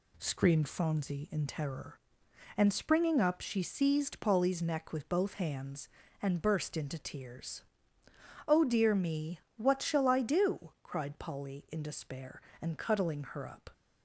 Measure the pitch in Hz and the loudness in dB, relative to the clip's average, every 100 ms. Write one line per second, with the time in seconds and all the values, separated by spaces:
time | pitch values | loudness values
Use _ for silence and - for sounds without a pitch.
0 | _ - - - 185 160 147 - 165 156 | _ -10 -8 4 6 6 2 -2 0 0
1 | - 143 151 151 143 - 147 135 - - | -2 -8 -4 -4 -4 -4 -6 -6 -12 -16
2 | _ _ _ _ - - 202 - - 320 | _ _ _ _ -10 2 4 2 2 4
3 | 330 311 185 - - 202 180 - 277 285 | 4 4 2 0 -6 -4 -4 0 2 2
4 | 277 - 220 185 180 180 165 160 - 156 | 0 -2 2 2 2 0 -2 -4 -4 -8
5 | - 180 196 - 165 139 135 139 - - | -2 0 0 -2 -4 -4 -8 -12 -14 -20
6 | - _ 202 175 208 196 - 160 143 165 | -20 _ -2 0 2 0 -2 -6 -6 -8
7 | - 139 127 127 - - _ _ _ _ | -8 -10 -12 -14 -14 -14 _ _ _ _
8 | - - - - - 311 269 233 220 202 | -20 -20 -20 -12 4 6 6 4 4 4
9 | 170 156 156 175 _ - 233 269 - 285 | 2 -2 -4 -8 _ 0 2 2 2 4
10 | 262 254 226 311 403 160 - _ - 165 | 4 2 2 2 2 0 -8 _ -6 -6
11 | 143 147 - 139 139 139 - 160 151 - | -6 -8 -8 -6 -8 -10 -8 -6 -6 -8
12 | - 131 131 - - - 170 156 - 208 | -12 -12 -12 -14 -20 -8 -6 -6 -2 0
13 | 170 147 139 147 123 - - - _ _ | 0 -2 -6 -8 -10 -12 -18 -20 _ _